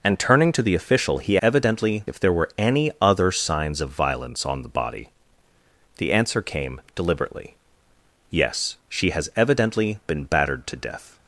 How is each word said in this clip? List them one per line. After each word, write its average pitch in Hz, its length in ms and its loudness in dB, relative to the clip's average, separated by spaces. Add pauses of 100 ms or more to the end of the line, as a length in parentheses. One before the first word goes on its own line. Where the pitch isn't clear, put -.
And 98 140 4
turning 156 360 4
to 127 100 -2
the 101 120 2
official 82 440 0
he 98 220 2
evidently 110 680 0
if - 120 -12
there 95 120 2
were 82 260 0
any 139 420 0
other 92 320 4
signs 76 480 -2
of 71 100 -4
violence 64 540 -4
on 67 180 -4
the 60 60 -12
body. - 400 -6 (880)
The 76 140 -2
answer 113 300 2
came 67 400 -6 (140)
deliberately, - 600 -2 (760)
"Yes, - 460 0 (140)
she 90 220 0
has 80 240 -4
evidently 110 680 2
been 76 180 -4
battered 71 420 0
to - 100 -10
death." - 380 -12 (140)